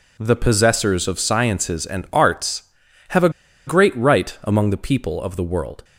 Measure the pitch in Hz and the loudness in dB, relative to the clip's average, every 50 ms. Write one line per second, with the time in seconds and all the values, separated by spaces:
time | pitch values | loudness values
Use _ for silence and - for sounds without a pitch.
0 | _ _ _ _ 110 113 117 - - 123 113 98 113 113 113 - - 104 95 87 | _ _ _ _ 0 0 2 2 4 2 4 4 4 2 2 2 0 0 0 0
1 | - - 87 - - - 110 113 123 117 101 87 - - 87 80 - - 98 92 | -2 -4 -4 -4 -4 -2 0 0 0 0 0 -2 -4 -6 -6 -6 -8 -8 -10 -10
2 | 85 - - 151 156 98 82 - - - - - _ _ _ _ _ _ _ _ | -10 -2 0 2 2 2 2 -2 -6 -8 -8 -10 _ _ _ _ _ _ _ _
3 | _ - - 185 175 170 151 _ _ _ _ _ _ - 156 180 196 196 - 120 | _ -2 0 2 2 2 0 _ _ _ _ _ _ 0 2 4 4 4 2 2
4 | 113 143 139 98 87 - - - - 107 104 104 104 104 98 - - - 139 127 | 2 4 4 4 2 -2 -10 -8 -4 0 0 2 2 0 -2 -2 -2 -2 -2 -2
5 | - 82 78 82 - 95 90 90 90 82 90 87 69 58 - - _ _ _ | -2 -6 -6 -6 -6 -6 -4 -4 -4 -2 -2 -4 -4 -6 -12 -16 _ _ _